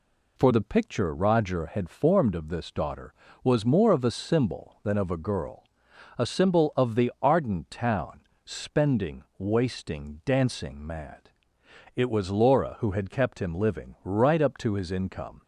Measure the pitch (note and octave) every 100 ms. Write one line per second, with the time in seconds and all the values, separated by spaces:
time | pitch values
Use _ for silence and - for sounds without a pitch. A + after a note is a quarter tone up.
0 | _ _ _ _ C3 A2+ - A3 - -
1 | F2 D2 G2+ A2+ G2 F2+ D#2 G#2 F2 -
2 | D3 G3 B2+ E2+ D#2 E2+ - - D2 C2+
3 | C2+ _ - - C3 B2 A2+ D#3+ A#3 D#3
4 | A#2+ - - E3 A2 - - _ G#2 G#2
5 | F2+ F2 D#2+ G2 C2+ - _ _ _ -
6 | - - A#2+ - F#3+ F3 D3+ - B2+ A2
7 | B2 - B2+ E3+ B2+ F#2 - - A#2+ G2+
8 | F#2+ - _ _ - - - D3+ D3 B2
9 | F2 C2+ - _ F#2+ A2+ B2+ - - D2+
10 | D2 D2+ - C3 B2+ - D2 C#2+ D2+ D#2+
11 | C#2+ - _ _ _ _ _ - - -
12 | B2+ G#2+ F2+ G2+ A#2+ C3 C#2 - A2 F#2
13 | G2 - B2+ - F#2+ E2 G#2+ F2 B1 -
14 | F#2 G#2 C3 E3 C#3 - A#2 G2+ F2 F#2
15 | F#2 - A#2+ -